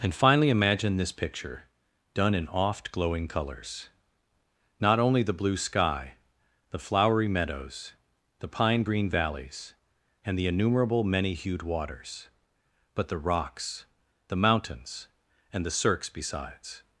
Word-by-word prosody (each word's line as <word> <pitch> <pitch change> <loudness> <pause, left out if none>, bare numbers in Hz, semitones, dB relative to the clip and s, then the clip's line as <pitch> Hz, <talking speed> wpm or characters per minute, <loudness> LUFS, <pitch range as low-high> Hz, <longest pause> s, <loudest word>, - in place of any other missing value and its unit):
And 95 - -1
finally 140 +3 +7
imagine 105 -4 +3
this 95 0 -1
picture - - -7 0.5
done 100 +1 +3
in 85 -4 -1
oft 95 +3 -2
glowing 85 -2 -2
colors 70 -6 -7 0.9
not 105 +3 +5
only 125 0 +4
the 105 - 0
blue 100 +2 -1
sky, 70 -8 -1 0.6
the - - -7
flowery 110 +2 +3
meadows, 80 -8 -4 0.4
the - - -9
pine 115 0 +2
green 105 -2 0
valleys, 75 -7 -3 0.5
and 95 -1 -3
the 90 - 0
innumerable 115 +6 +2
many 95 -1 +1
hued 90 +1 -6
waters, 80 -2 -7 0.7
but - - -3
the - - -4
rocks, 85 0 -4 0.4
the 100 - -4
mountains, 100 - +1 0.4
and - - -3
the - - -4
cirques - - +1
besides. - - -9
95 Hz, 130 wpm, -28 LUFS, 85-110 Hz, 0.9 s, finally